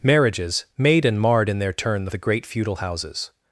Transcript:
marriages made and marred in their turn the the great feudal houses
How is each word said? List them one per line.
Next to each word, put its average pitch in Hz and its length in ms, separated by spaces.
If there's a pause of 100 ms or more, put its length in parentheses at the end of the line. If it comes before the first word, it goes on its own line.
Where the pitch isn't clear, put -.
marriages 123 600 (120)
made 151 260
and 110 160
marred 110 300
in 101 80
their 98 160
turn 101 320
the 95 40
the 101 80
great 110 260
feudal 107 340
houses 87 520 (220)